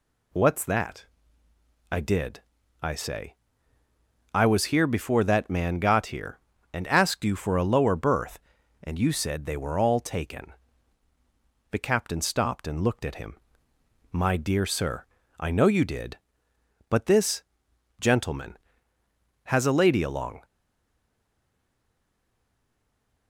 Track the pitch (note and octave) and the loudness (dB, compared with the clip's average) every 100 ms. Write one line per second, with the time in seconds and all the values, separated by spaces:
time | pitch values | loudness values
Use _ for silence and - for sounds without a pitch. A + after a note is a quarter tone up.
0 | _ _ _ F2 C3 D3+ - G#2+ F#2 - | _ _ _ 2 2 2 -4 -2 -4 -10
1 | - _ _ _ _ _ _ _ _ F2 | -20 _ _ _ _ _ _ _ _ -6
2 | D2+ F#2+ C2 - _ _ _ _ D#2+ D2 | 0 -2 -2 -12 _ _ _ _ -8 -6
3 | - A1+ - _ _ _ _ _ _ _ | -8 -10 -12 _ _ _ _ _ _ _
4 | _ _ _ F#2+ A2+ G#2+ - D3 D#3 A2+ | _ _ _ 2 4 4 2 0 2 0
5 | - A#2+ G#2 G#2+ - F2+ E2+ F2 G2+ A2 | 2 2 4 2 2 -2 0 0 4 2
6 | - B1+ G1+ - _ _ _ E2+ F2+ D#3 | 0 -10 -12 -16 _ _ _ -10 0 2
7 | F#3+ - G#2+ F#2+ - F2+ F2+ C3 B2+ F2 | 2 0 -2 0 0 0 2 4 4 2
8 | C#3+ G2 A#1 - _ _ _ _ - D#2+ | 0 0 -2 -14 _ _ _ _ -10 -2
9 | C3+ - D#2+ D2 D2 D2 C#2 E2 A#2 A#2+ | 0 0 -4 -6 -6 -6 -4 0 2 0
10 | - F2+ - - - - _ _ _ _ | -2 -8 -6 -12 -16 -20 _ _ _ _
11 | _ _ _ _ _ _ _ G#2+ - B2 | _ _ _ _ _ _ _ -8 -2 -2
12 | - E2 - - A#2 - D#2+ D2+ G#2+ - | -2 -6 -2 0 -2 -4 -8 -2 -2 -2
13 | D2 - A1 - _ _ _ _ _ _ | -10 -10 -14 -16 _ _ _ _ _ _
14 | _ F2+ F#2 F#2 D#2 F#2+ F#2+ - E2+ B1 | _ -2 0 0 0 0 0 -2 -4 -6
15 | - _ _ - E2 E2+ E3+ G3+ C#3+ C2+ | -14 _ _ -8 -2 2 4 4 0 -4
16 | A#1+ - _ _ _ _ _ _ _ A2+ | -10 -14 _ _ _ _ _ _ _ -2
17 | - G#3 G3+ - _ _ _ _ _ _ | 4 4 4 -6 _ _ _ _ _ _
18 | A#2 B2 - C#2 A#1 - _ _ _ _ | 2 4 2 -8 -10 -18 _ _ _ _
19 | _ _ _ _ - C3 C3 C#3 F#3 A#2 | _ _ _ _ 0 0 2 4 4 4
20 | D2 C2+ A#1+ - _ _ _ _ _ _ | -2 -4 -8 -12 _ _ _ _ _ _
21 | _ _ _ _ _ _ _ _ _ _ | _ _ _ _ _ _ _ _ _ _
22 | _ _ _ _ _ _ _ _ _ _ | _ _ _ _ _ _ _ _ _ _
23 | _ _ | _ _